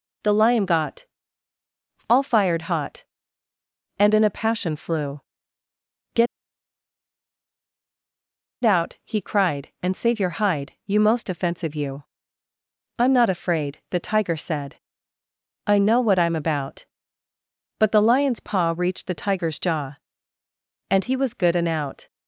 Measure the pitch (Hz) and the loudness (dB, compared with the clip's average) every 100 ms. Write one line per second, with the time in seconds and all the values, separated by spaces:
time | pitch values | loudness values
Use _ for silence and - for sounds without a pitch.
0 | _ _ 214 208 226 240 185 165 151 - | _ _ -2 2 2 2 2 0 -2 -8
1 | - _ _ _ _ _ _ _ _ _ | -20 _ _ _ _ _ _ _ _ _
2 | - 247 277 220 190 165 165 165 143 - | 0 0 2 0 2 -2 -2 -4 -4 -10
3 | _ _ _ _ _ _ _ _ _ - | _ _ _ _ _ _ _ _ _ 0
4 | 208 214 214 - 220 226 170 151 - 160 | 4 4 2 0 -4 -2 -4 -4 -4 -4
5 | 143 143 _ _ _ _ _ _ _ _ | -2 -8 _ _ _ _ _ _ _ _
6 | _ - 233 _ _ _ _ _ _ _ | _ 0 0 _ _ _ _ _ _ _
7 | _ _ _ _ _ _ _ _ _ _ | _ _ _ _ _ _ _ _ _ _
8 | _ _ _ _ _ _ 233 185 165 - | _ _ _ _ _ _ 0 2 -2 -10
9 | _ 214 - 208 185 143 - _ 180 185 | _ -6 -2 0 0 -2 -10 _ -4 0
10 | 233 233 185 160 208 151 - _ - 208 | 0 0 -4 -2 -2 -2 -6 _ -2 2
11 | 214 240 - 175 170 170 160 151 139 139 | 4 2 -2 -2 -2 -2 -4 -4 -6 -6
12 | - _ _ _ _ _ _ _ _ - | -14 _ _ _ _ _ _ _ _ -2
13 | 254 262 220 175 - 165 147 - _ 180 | 2 4 2 0 -2 -2 -2 -8 _ -6
14 | - 214 196 160 - 151 139 - _ _ | 0 -2 0 -4 -4 -4 -6 -14 _ _
15 | _ _ _ _ _ _ - 208 202 233 | _ _ _ _ _ _ 0 2 4 2
16 | 226 185 170 165 156 147 139 - - _ | 2 2 0 0 -2 -4 -6 -12 -20 _
17 | _ _ _ _ _ _ _ _ 208 214 | _ _ _ _ _ _ _ _ 2 4
18 | 214 262 285 240 - 190 170 165 180 - | 4 2 2 -2 -4 -2 0 0 -2 -2
19 | - 170 - 190 165 151 185 160 135 143 | -6 -4 -2 -2 -2 -2 -2 -2 -6 -12
20 | _ _ _ _ _ _ _ _ _ 196 | _ _ _ _ _ _ _ _ _ 0
21 | 214 254 262 - 175 170 170 160 143 - | 0 -2 -2 0 0 2 -2 -2 -4 -8
22 | - _ | -20 _